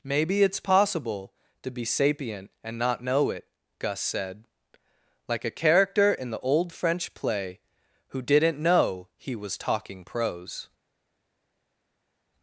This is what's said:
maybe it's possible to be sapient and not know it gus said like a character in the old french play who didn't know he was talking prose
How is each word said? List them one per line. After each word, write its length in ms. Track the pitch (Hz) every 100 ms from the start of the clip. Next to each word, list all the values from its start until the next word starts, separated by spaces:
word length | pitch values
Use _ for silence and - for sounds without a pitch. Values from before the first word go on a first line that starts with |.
maybe 400 | 135 143 160 202
it's 160 | 196 -
possible 720 | - 190 202 160 113 104 98 _ _ _
to 80 | 131
be 140 | 123
sapient 640 | 117 - 143 147 123 104 98 _
and 140 | 113 117
not 260 | 123 123
know 260 | 123 135 131
it 180 | 92 _ _ _ _
gus 220 | 107 101
said 440 | - 107 95 101 113 _ _ _ _ _ _ _ -
like 180 | 117
a 60 | 117
character 640 | - 160 175 190 - 202
in 180 | 180 127
the 80 | 110
old 340 | 127 151 175
french 400 | - 170 175 -
play 460 | - 127 104 95 92 _ _ _ _ _
who 140 | 131
didn't 400 | 123 147 165 147
know 500 | 160 180 113 92 90 _
he 180 | -
was 220 | 113 101 -
talking 480 | - 110 - 95
prose 680 | 87 120 113 87 90 - - _ _ _ _ _ _ _ _ _ _ _ _ _ _ _ _ _